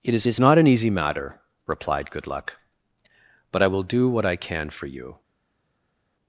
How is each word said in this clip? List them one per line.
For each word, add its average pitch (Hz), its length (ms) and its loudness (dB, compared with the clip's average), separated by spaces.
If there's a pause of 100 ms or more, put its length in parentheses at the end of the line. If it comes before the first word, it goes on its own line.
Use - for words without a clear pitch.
"It 120 100 0
is 113 140 0
is 117 140 -2
not 143 200 6
an 160 80 6
easy 117 240 4
matter," 76 500 -4 (240)
replied 73 460 -6
Good 76 160 -12
Luck, 69 300 -10 (920)
"but 95 120 2
I 98 40 6
will 98 160 0
do 123 260 0
what 113 160 -2
I 87 120 -2
can 78 320 -8
for - 180 -14
you. 65 300 -14 (1120)